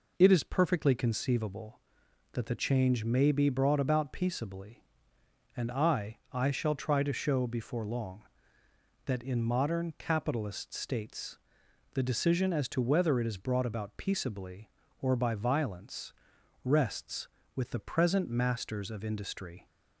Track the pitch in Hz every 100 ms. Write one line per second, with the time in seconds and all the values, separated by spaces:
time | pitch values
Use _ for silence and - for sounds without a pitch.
0 | _ _ 190 185 - - 180 170 143 123
1 | 120 110 - 120 107 101 107 - _ _
2 | _ _ _ - 117 123 - 135 131 120
3 | 110 123 143 139 143 131 139 147 135 156
4 | 147 - 185 - 101 95 98 117 _ _
5 | _ _ _ _ _ - 117 123 160 123
6 | 104 - _ 127 135 135 156 147 - 143
7 | 143 131 - 131 123 113 - 120 107 120
8 | 101 95 - _ _ _ _ _ _ _
9 | - 123 120 120 113 123 147 170 170 -
10 | - 160 - 120 104 - - - - 120
11 | 107 - - - _ _ _ _ _ 135
12 | 127 120 170 175 190 160 135 - 120 156
13 | 170 127 117 95 - 127 123 110 104 -
14 | - 196 127 101 92 92 110 _ _ _
15 | 131 127 120 110 117 147 135 90 107 -
16 | - _ _ _ _ _ 123 151 117 -
17 | - - - _ _ - 123 117 - -
18 | 170 196 175 117 123 120 - 107 98 107
19 | 107 107 101 - 90 87 _ _ _ _